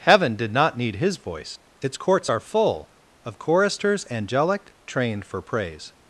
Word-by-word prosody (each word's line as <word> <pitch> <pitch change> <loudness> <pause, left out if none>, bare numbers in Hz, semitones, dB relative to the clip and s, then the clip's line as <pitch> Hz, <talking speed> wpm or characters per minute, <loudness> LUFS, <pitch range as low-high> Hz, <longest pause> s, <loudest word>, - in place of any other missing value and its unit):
Heaven 125 - +7
did 115 0 -4
not 140 +1 +3
need 115 -4 -2
his 185 - 0
voice; - - -10 0.2
its 135 0 -4
courts 190 +3 +2
are - - +2
full 215 0 0 0.3
Of - - -11
choristers 200 +3 +2
angelic 145 - -1
trained 115 -6 -2
for 95 -1 -8
praise. 95 -10 -6
135 Hz, 160 wpm, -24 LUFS, -, 0.3 s, Heaven